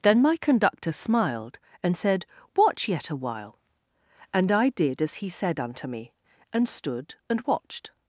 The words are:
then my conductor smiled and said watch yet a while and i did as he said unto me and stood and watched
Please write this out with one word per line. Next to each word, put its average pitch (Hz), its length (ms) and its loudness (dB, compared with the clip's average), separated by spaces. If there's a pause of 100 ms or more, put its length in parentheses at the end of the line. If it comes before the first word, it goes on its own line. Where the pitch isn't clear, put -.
then 214 180 6
my 311 160 6
conductor 214 540 2
smiled 156 680 -2 (240)
and 180 120 2
said 190 300 0 (300)
watch - 320 2
yet 175 220 -4
a 156 60 -4
while 113 440 -8 (720)
and 190 200 2
i 226 180 4
did 151 320 0
as 156 140 -2
he 196 140 -8
said 170 300 -4
unto 123 280 -8
me 117 260 -10 (400)
and 233 140 2
stood - 480 -8 (140)
and 233 120 -2
watched - 500 -4 (160)